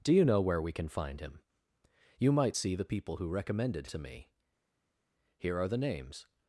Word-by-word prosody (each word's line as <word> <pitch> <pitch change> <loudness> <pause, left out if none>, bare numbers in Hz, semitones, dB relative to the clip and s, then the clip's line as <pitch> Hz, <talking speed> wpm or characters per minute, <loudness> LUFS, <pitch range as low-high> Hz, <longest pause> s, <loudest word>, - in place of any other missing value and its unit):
"Do 150 - +6
you 190 0 +9
know 105 -7 +6
where 90 -3 +1
we 85 +1 -4
can 80 0 -5
find 75 -3 -6
him?" - - -12 0.8
"You 130 +3 +5
might 140 -6 +4
see 95 -2 0
the - - -3
people 100 -6 -5
who 90 -2 -5
recommended 105 +6 -2
to - - -8
me. - - -13 1.1
Here 90 0 -2
are 90 - +1
the 120 - -1
names." 80 - -4
95 Hz, 195 wpm, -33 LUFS, 85-120 Hz, 1.1 s, you